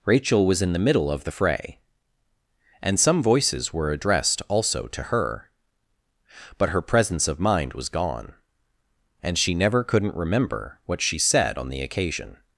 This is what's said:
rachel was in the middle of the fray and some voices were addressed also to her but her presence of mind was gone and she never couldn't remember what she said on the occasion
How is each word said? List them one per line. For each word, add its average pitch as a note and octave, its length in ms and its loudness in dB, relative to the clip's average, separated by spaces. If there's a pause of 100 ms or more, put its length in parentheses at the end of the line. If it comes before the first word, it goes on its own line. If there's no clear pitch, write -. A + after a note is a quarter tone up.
rachel A2 400 4
was F#2 160 4
in F2+ 120 2
the E2+ 60 0
middle G2 300 2
of D2 140 -4
the - 80 -6
fray - 500 -2 (1040)
and G2 160 0
some E3 240 4
voices A2 500 2
were D#2 180 -2
addressed D2+ 580 0
also G2+ 380 -2
to - 180 -8
her C#2 460 -4 (1040)
but F#2 140 0
her F#2 120 0
presence G2+ 460 2
of D2 100 -4
mind E2+ 360 0
was B1+ 140 -8
gone D2 460 -6 (880)
and F2 160 -2
she F#2 160 0
never G#2+ 300 2
couldn't G#2 300 2
remember E2 720 -2
what F2 140 -4
she - 180 -2
said E2 400 0
on C2 100 -6
the C2+ 140 -6
occasion D2+ 560 -6 (180)